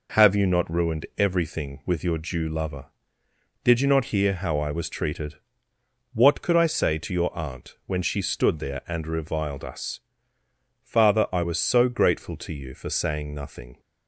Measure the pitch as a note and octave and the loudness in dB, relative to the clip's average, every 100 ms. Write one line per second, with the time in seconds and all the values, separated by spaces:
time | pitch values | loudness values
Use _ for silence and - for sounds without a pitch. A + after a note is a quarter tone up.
0 | _ A2 G#2+ G2+ G2 F2 E2 E2+ E2+ D#2+ | _ 6 6 6 4 2 2 0 0 -2
1 | - - G2+ F2+ D#2 - C#2 C#2 - E2 | -6 -2 0 0 -2 -4 -6 -6 -2 0
2 | F2+ E2 D#2 F2 D#2+ D#2 D#2 C#2 - _ | 0 -2 -2 -4 -2 -2 -4 -6 -14 _
3 | _ _ _ _ _ _ A#2 A#2+ C#3 C#3 | _ _ _ _ _ _ 2 2 4 2
4 | - G2+ G2 F#2 F#2 D2+ D2+ D#2 D#2+ - | 2 0 0 0 -2 0 0 -2 -6 -4
5 | D#2 D2+ D2+ - _ _ _ _ _ _ | -4 -2 -6 -8 _ _ _ _ _ _
6 | _ A2 C3 - - E3+ E3+ - F2 D#2 | _ 4 4 6 0 2 2 0 0 -2
7 | - F2 E2+ E2+ D2+ B1+ - _ - F#2 | -2 0 0 -2 -6 -8 -14 _ -4 -2
8 | F2+ G#2 - - A#2 D#2 C#2+ C#2 - E2+ | -2 -4 -4 0 0 0 -6 -6 -6 -6
9 | D#2+ E2 D#2 D#2+ D2+ C#2 C#2 - - - | -2 -4 -2 -2 -2 -4 -8 -10 -12 -12
10 | _ _ _ _ _ _ _ _ _ A#2 | _ _ _ _ _ _ _ _ _ 4
11 | G#2+ G#2 - F2+ E2+ E2+ - B2 B2 B2 | 4 4 0 0 0 -2 0 2 2 4
12 | F#2 - - D#2+ - D2 C2 - D#2 - | 2 2 -4 -8 -6 -8 -8 -8 -6 -4
13 | D#2+ D2+ D2 D2 C#2+ - A#1+ - _ _ | -2 -2 -4 -6 -8 -10 -14 -16 _ _